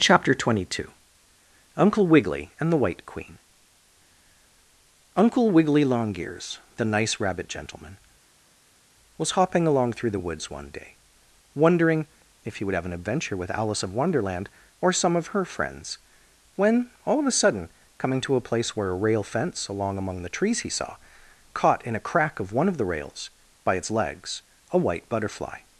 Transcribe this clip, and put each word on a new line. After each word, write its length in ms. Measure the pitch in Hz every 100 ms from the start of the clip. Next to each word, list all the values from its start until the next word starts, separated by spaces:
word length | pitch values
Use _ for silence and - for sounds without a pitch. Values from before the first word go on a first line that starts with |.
CHAPTER 300 | - 180 -
twenty 380 | 127 - 107 90
two 180 | - - - _ _ _ _ _ _ _
UNCLE 320 | - 185 214 185
WIGGILY 420 | 156 95 71 73 -
AND 140 | 160
THE 40 | 160
WHITE 280 | 104 -
QUEEN 320 | - - - 85 _ _ _ _ _ _ _ _ _ _ _ _ _ _ _ _ _
Uncle 360 | - 226 254 226
Wiggily 340 | 165 156 147
Longears, 720 | 139 120 110 87 82 90 - - - -
the 80 |
nice 340 | 110 107 110 -
rabbit 280 | 98 90 85
gentleman, 500 | - 73 - 80 98 _ _ _ _ _ _ _ _ _ _ _ -
was 140 | 160
hopping 340 | - 185 180 165
along 260 | 139 123
through 160 | 113 120
the 100 | 98
woods 300 | 87 80 -
one 220 | 71 71
day, 240 | - - _ _ _ _ _ _
wondering 520 | 143 165 175 165 160 151 _ _ _
if 120 | - -
he 80 |
would 80 | 98
have 140 | 92 90
an 80 |
adventure 420 | 85 87 143 - 95
with 140 | 90
Alice 320 | - 110 104
of 100 | 98
Wonderland 560 | 101 160 151 98 90 101 - _ _
or 100 | 180
some 240 | 180 180
of 120 | 170 165
her 180 | 202
friends, 540 | 175 - 69 67 - - _ _ _ _ _
when, 320 | - 208 233 240 _
all 140 | - 262
of 80 | 277
a 40 |
sudden, 380 | - 208 104 85 _ _ _
coming 200 | 131 131
to 160 | 127
a 60 | 131
place 340 | - 117 113
where 140 | - 95
a 80 | 92
rail 260 | 110 110
fence 460 | 98 113 156 - -
along 300 | 101 98 98
among 240 | 95 92
the 80 | 90
trees 300 | - 208 233
he 100 | -
saw, 240 | - - - - - - - _
caught 320 | - 165 131
in 100 | 123
a 60 | 113
crack 380 | - 175 156 -
of 140 | 95
one 160 | 113 190
of 100 | 165
the 60 |
rails 440 | 95 80 71 - - _ _ _
by 100 | -
its 160 | 92 -
legs, 500 | 110 82 78 - - _ _ _
a 80 | 185
white 320 | 127 85 -
butterfly. 500 | 110 104 - - - _